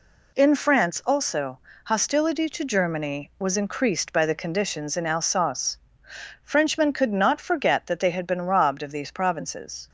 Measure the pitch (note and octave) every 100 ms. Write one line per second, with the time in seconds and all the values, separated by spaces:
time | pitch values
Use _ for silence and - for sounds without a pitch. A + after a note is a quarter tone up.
0 | _ _ _ - C#4+ D4 - C4+ F3 -
1 | - C#4+ - D#3+ C3+ B2+ - - - A3
2 | - D4 D#4 D#4 D#4+ - C#4+ G3 F3 D#3+
3 | D3 C#3+ - _ F#3+ F#3+ G3+ - B3+ E3
4 | - E3+ D#3 D#3 E3+ E3+ G3 D#3 D3 F3
5 | E3 D#3+ D#3 G3 D#3+ B2+ - - _ _
6 | - - - - - C#4+ D#4 - D4+ C4+
7 | B3+ G3 G3+ D4 - E4 F#3 C#3+ - F3
8 | F#3 F3 F3 F3+ F3 F#3+ D3+ C#3+ D3 D3
9 | C#3 - F#3 D#3+ D#3+ - - - -